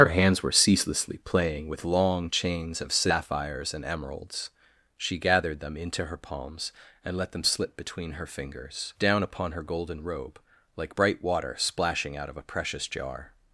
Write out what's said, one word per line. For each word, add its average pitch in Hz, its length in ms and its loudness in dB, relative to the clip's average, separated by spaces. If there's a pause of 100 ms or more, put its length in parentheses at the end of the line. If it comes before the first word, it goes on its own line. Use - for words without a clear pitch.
Her 85 80 6
hands 90 320 6
were 67 100 0
ceaselessly - 640 4
playing 78 500 0
with 73 180 -6
long 87 460 4
chains 82 500 -2
of - 100 -6
sapphires 73 800 0
and 73 140 -8
emeralds. 71 640 -6 (480)
She - 220 -4
gathered 87 400 4
them 73 180 -8
into 87 280 -2
her 78 120 -8
palms, 76 540 -8 (340)
and 90 100 -4
let 92 180 -4
them 87 100 -6
slip - 340 0
between 80 360 -8
her 82 120 -8
fingers, - 720 -10
down 101 240 6
upon 90 300 -2
her 82 100 -6
golden 82 420 -4
robe, 78 360 -6 (360)
like 82 220 -6
bright 101 260 6
water 82 360 0
splashing 82 580 0
out 73 140 -6
of 73 80 -12
a 71 100 -14
precious - 400 -4
jar. 65 460 -8 (200)